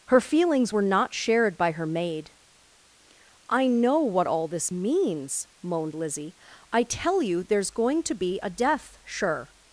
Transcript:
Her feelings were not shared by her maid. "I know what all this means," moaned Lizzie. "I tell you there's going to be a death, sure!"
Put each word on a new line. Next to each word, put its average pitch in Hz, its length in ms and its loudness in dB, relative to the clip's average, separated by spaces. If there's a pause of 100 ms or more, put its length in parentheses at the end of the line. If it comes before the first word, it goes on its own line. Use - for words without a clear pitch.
Her 254 160 6
feelings 302 520 2
were 208 120 2
not 196 300 2
shared 226 440 0
by 170 160 0
her 160 140 -6
maid. 160 440 -6 (1160)
"I 262 180 2
know 247 340 4
what 190 260 2
all 160 200 0
this 160 240 -6
means," 180 800 -2 (140)
moaned 160 340 -4
Lizzie. 156 400 -8 (380)
"I 233 120 2
tell 349 380 0
you 180 220 0
there's 202 260 0
going 269 340 0
to 277 120 -4
be 185 260 -2
a 202 80 -6
death, 240 540 -2
sure!" 147 460 -4 (220)